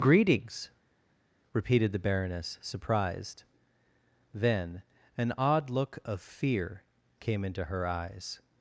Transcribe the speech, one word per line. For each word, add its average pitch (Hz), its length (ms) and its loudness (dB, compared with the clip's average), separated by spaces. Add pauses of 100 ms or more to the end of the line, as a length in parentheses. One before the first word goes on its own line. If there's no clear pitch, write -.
"Greetings?" 160 680 4 (800)
repeated 110 400 2
the 101 60 -2
baroness, 92 640 -2
surprised. 98 800 -4 (880)
Then 98 480 0 (340)
an 120 220 -2
odd 139 340 0
look 131 340 -2
of 101 180 -6
fear 101 640 -4 (340)
came 104 260 -2
into 95 200 -4
her 90 200 -2
eyes. 87 560 -6 (220)